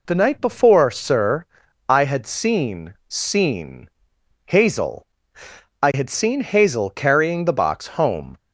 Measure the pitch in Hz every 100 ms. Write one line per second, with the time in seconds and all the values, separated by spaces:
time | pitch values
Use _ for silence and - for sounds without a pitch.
0 | - 175 220 294 247 - 240 190 131 -
1 | - 127 104 147 - _ _ _ - 135
2 | 139 139 110 - 226 220 123 90 82 -
3 | _ - - 202 175 101 73 64 - _
4 | _ _ _ _ _ 185 220 120 76 -
5 | _ _ _ - - - _ _ 147 135
6 | 131 - 220 277 214 208 208 120 98 -
7 | 139 143 160 170 170 131 80 76 - -
8 | 147 85 65 65 _